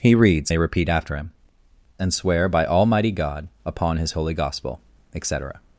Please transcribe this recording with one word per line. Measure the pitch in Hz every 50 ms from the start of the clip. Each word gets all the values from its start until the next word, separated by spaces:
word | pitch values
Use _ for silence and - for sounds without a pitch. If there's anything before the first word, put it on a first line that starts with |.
He | - 120 117
reads | 113 117 101 85 78 71 -
they | 85 82
repeat | 82 80 - 90 82 80
after | 85 80 - - 73
him: | 73 78 82 _ _ _ _ _ _ _ _ _ _ _ _ _
"and | - 95 92 -
swear | - - 92 87 85 90 95
by | 82 82 80
Almighty | - 85 90 104 113 113 107 107 113
God | 98 87 78 73 71 76 80 85 _ _ _
upon | 87 - - 87 82 82 80
his | 82 78
holy | - 82 80 80 80
Gospel," | 78 76 69 - - - 64 62 - _ _ _ _ _ _ -
et | 78 -
cetera. | - - 67 67 67 - - _ _ _